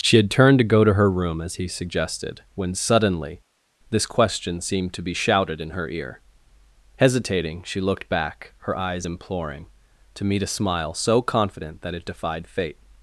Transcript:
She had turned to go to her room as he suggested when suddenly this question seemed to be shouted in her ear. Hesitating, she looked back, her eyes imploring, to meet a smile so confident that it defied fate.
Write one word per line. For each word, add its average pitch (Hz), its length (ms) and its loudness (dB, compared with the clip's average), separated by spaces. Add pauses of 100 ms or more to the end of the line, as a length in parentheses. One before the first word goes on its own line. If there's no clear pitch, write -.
She - 160 4
had 104 140 4
turned 135 260 8
to 127 60 4
go 107 200 6
to 104 120 6
her 101 160 6
room 87 300 -2
as 85 140 -8
he 90 120 -6
suggested - 760 -6 (140)
when 92 180 -4
suddenly 92 680 0 (500)
this 107 160 0
question 98 520 0
seemed 92 340 -2
to - 80 -10
be 87 120 -6
shouted 87 480 0
in 80 100 -10
her 85 160 -6
ear. 67 340 -10 (760)
Hesitating, 95 680 0
she - 160 -6
looked 95 280 -2
back, 80 520 -6
her - 140 -4
eyes 90 320 -6
imploring, 85 640 -8 (480)
to 101 100 -8
meet 98 180 0
a 92 40 -2
smile 85 480 -2
so 117 260 2
confident 95 640 -4
that 87 120 -8
it 87 100 -10
defied 85 420 -6
fate. 80 300 -4 (260)